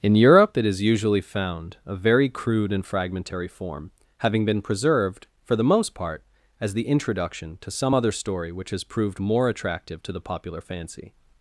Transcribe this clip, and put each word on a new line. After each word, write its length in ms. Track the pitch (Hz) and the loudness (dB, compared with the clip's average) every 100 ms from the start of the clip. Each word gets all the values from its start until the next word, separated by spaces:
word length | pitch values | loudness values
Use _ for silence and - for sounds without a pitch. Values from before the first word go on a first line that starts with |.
In 120 | 101 | 6
Europe 420 | 107 123 180 208 - | 8 10 8 8 2
it 80 | |
is 160 | 110 95 | 0 0
usually 400 | 104 113 107 101 | 2 2 2 0
found 560 | - 104 92 82 82 - | 0 -4 -4 -6 -10 -14
a 100 | - | -10
very 320 | 98 107 120 139 | 0 4 4 2
crude 460 | - 123 110 101 | -2 -2 0 0
and 100 | 98 | -2
fragmentary 640 | - 98 90 95 98 92 90 | -2 -4 -4 -6 -8 -8 -8
form, 440 | - 92 76 76 _ _ _ | -8 -10 -10 -12 _ _ _
having 280 | 113 110 | 0 0
been 180 | 107 107 | 0 0
preserved, 640 | - 101 147 143 95 95 - _ | -2 -2 2 2 0 -6 -20 _
for 100 | - | -2
the 80 | 113 | 0
most 300 | 123 214 214 | 4 2 0
part, 300 | - 85 78 _ _ _ _ | -6 -8 -8 _ _ _ _
as 140 | 107 | -4
the 140 | 101 117 | -4 0
introduction 720 | 143 - 95 85 - 80 80 | 0 0 -4 -4 -8 -14 -14
to 80 | - | -12
some 260 | - 135 | -4 0
other 200 | 131 117 | 2 0
story 400 | - - 92 85 | -4 -6 -6 -6
which 180 | 90 92 | -10 -8
has 140 | 98 | -8
proved 360 | - - 104 92 | -6 -2 -2 -2
more 300 | 98 113 127 | 0 2 0
attractive 540 | 107 95 85 - 85 | -2 -6 -6 -8 -12
to 100 | - | -10
the 80 | 87 | -10
popular 400 | - 87 87 80 | -8 -8 -8 -12
fancy. 520 | - 92 82 - - _ _ _ | -10 -10 -10 -14 -18 _ _ _